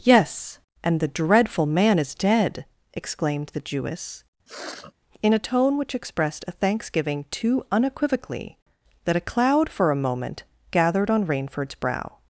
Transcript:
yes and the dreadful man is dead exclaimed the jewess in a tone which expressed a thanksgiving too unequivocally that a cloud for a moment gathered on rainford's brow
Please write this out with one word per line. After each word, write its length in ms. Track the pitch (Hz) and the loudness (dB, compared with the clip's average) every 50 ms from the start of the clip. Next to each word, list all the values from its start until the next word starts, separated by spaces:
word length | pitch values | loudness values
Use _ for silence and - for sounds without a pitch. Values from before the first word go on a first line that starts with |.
| - | 8
yes 540 | 240 254 220 160 - - - - - - - _ _ _ _ - | 8 8 8 6 4 -6 -14 -14 -16 -18 -20 _ _ _ _ -2
and 160 | 170 165 160 | 0 0 0
the 80 | 160 | 0
dreadful 600 | 147 135 - 160 160 202 226 240 - - - 156 | -2 -2 -2 2 4 4 4 4 2 0 -2 0
man 320 | 147 151 175 202 226 208 170 | 2 2 4 4 4 4 2
is 160 | 147 - - | 0 -2 -4
dead 500 | - - 196 220 233 196 143 - - - _ _ _ _ _ - | -2 2 2 4 2 2 0 -4 -8 -16 _ _ _ _ _ -14
exclaimed 580 | - - - - - 165 147 147 143 147 - _ | -12 -10 -10 -6 -4 -2 -2 -2 -4 -8 -8 _
the 80 | 147 | -10
jewess 640 | 139 - 147 139 127 135 160 - - - - - _ _ _ _ _ _ - - - - - - - - _ _ _ _ _ - | -8 -6 -6 -6 -6 -6 -8 -10 -12 -16 -16 -18 _ _ _ _ _ _ -16 -14 -12 -12 -14 -14 -18 -20 _ _ _ _ _ -2
in 120 | - 214 220 | 2 2 2
a 160 | 220 - - | 2 0 0
tone 260 | 254 247 254 277 277 | 0 2 2 2 0
which 200 | 285 277 - - | -2 -4 -4 -6
expressed 480 | 240 - - _ - 160 151 - - - | -8 -8 -6 _ -2 -2 -2 -2 -8 -14
a 60 | - | -14
thanksgiving 720 | - _ 196 190 208 220 - - - 165 147 151 147 143 143 _ | -4 _ 0 0 0 -2 -6 -2 -4 -2 -2 -2 -4 -4 -6 _
too 320 | - - - 226 254 262 - _ | -8 -4 0 0 0 0 0 _
unequivocally 840 | 190 220 247 269 269 - 294 285 262 - - - 131 - - - - _ _ _ _ _ _ _ _ _ _ | 0 2 2 0 0 -2 0 0 0 -4 -4 -8 -8 -8 -8 -12 -16 _ _ _ _ _ _ _ _ _ _
that 120 | 170 170 | 0 0
a 120 | 175 - | 0 -2
cloud 420 | - - 240 247 262 277 302 311 - | -2 0 2 2 4 4 4 2 0
for 200 | - - 190 160 | 0 0 2 2
a 120 | 143 139 | 2 2
moment 420 | 135 127 127 127 123 - - - - _ _ _ _ - | 0 -2 -2 -4 -6 -8 -10 -12 -16 _ _ _ _ -2
gathered 400 | - 175 165 170 170 196 202 202 | 0 2 2 4 2 0 0 2
on 160 | 220 214 202 | 2 0 0
rainford's 500 | 160 147 135 135 139 - - 139 135 - | 0 -2 -2 -4 -6 -6 -6 -6 -6 -6
brow 420 | _ - 127 123 - - - - _ _ _ | _ -4 -4 -4 -4 -8 -12 -14 _ _ _